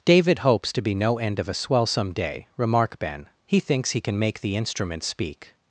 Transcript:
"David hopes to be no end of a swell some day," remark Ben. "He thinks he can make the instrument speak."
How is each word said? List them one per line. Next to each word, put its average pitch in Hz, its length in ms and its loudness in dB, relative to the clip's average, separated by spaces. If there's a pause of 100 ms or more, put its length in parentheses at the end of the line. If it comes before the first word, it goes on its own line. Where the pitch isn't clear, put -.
"David 175 360 6
hopes 120 340 2
to 123 80 -2
be 104 140 0
no 110 240 0
end 107 200 -2
of 92 80 -4
a 95 60 -6
swell 120 320 2
some 101 280 -2
day," 80 340 -6 (100)
remark 117 420 0
Ben. 73 280 -6 (180)
"He 196 140 2
thinks 131 320 -2
he 117 100 -2
can 104 160 -2
make 110 240 0
the 98 140 -2
instrument 92 480 -4
speak." - 500 -8 (160)